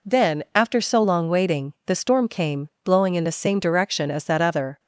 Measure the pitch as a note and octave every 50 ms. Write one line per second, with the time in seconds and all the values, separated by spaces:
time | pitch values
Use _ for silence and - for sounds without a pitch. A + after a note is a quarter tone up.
0 | _ G3+ B3 C4 A#3 E3+ D3+ D3+ - _ _ G#3 A3+ - - A#3+ G#3 - - A3+
1 | G#3+ G3 F3+ E3+ E3 E3 F3 F3+ F#3+ F3+ E3 C#3+ C3+ C#3+ - _ _ - F#3 -
2 | - - B3+ C4 B3 A3+ - - E3+ D3+ C#3+ C#3 C#3+ - _ _ _ F#3+ F#3 F#3+
3 | G3 F#3+ F3+ F3 E3+ E3+ D#3+ - - G3+ G3+ G3+ - E3+ E3 F3+ G3 - - -
4 | D3+ C#3+ C#3 D3+ - - D#3+ D#3 E3+ E3+ D#3 D3+ C3+ C3+ C#3 _ _